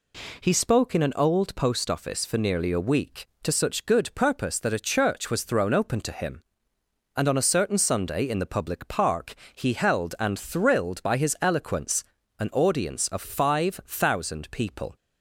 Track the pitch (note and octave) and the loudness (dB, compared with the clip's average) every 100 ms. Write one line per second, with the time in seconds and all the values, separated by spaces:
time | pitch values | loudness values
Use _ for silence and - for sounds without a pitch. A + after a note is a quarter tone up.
0 | _ - - - - F3 - A#3 B3 F3 | _ -16 -16 -2 0 2 4 4 6 2
1 | C#3+ - D3 F3+ G3 - B2+ A#2+ - E2+ | 2 2 2 4 0 0 0 0 -2 -4
2 | - - - A2+ G#2 F2 F2 F2 G2 C#3+ | -4 -6 -2 0 2 2 2 0 2 0
3 | E2+ - - _ - D3+ C#3+ - - A#3 | 0 -12 -20 _ -2 0 0 -2 2 2
4 | - - C4+ - F2+ - A#2 G#2+ - - | 2 0 0 0 -4 -2 -2 -2 -2 2
5 | C4+ - - A2+ - A2+ G2+ D#3+ A3 A2 | 2 0 -4 -4 0 0 2 2 0 -4
6 | - - D2+ C2+ _ _ _ _ _ _ | -4 -6 -8 -10 _ _ _ _ _ _
7 | _ - C#3 C3+ - F3 G3+ G3+ - A2+ | _ 0 2 2 2 2 2 0 2 0
8 | F2+ D#2 C3 G#2 F2+ A2 E2 F2 - - | 0 -2 0 0 0 -2 -4 -8 -4 0
9 | F3+ E2+ - - - - C3 A#2 G3+ A#2 | 2 0 -8 -20 -20 -4 -2 0 2 2
10 | F2 - G#2+ G2 - E3 A#3 G#3 F2 - | -2 -2 -2 -2 -4 0 2 2 0 -4
11 | G2 B2 D3+ - F3+ E3 - F2+ C2+ - | -2 0 0 0 0 0 -2 -4 -2 -6
12 | - _ _ _ G#2+ B2+ F3+ F3+ E2 C2 | -6 _ _ _ -2 2 2 2 -4 -4
13 | - F#2+ - - C#3+ D3 F3 - - - | -4 -4 -6 -2 0 2 -2 -4 -14 -2
14 | D#3+ G#2 D#2+ D#2 D2 - A2 - - - | 0 0 -4 -8 -10 -4 -4 -4 -10 -10
15 | _ _ | _ _